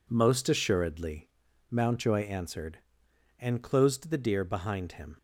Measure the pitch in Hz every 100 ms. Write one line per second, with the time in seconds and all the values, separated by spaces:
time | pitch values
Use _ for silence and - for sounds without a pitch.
0 | _ 117 117 131 - 147 - 92 85 78
1 | 85 78 _ _ _ _ _ 117 117 120
2 | 120 104 104 98 85 - 80 78 _ _
3 | _ _ _ _ 123 120 - 135 139 135
4 | 165 156 120 98 92 101 95 98 87 -
5 | 78 -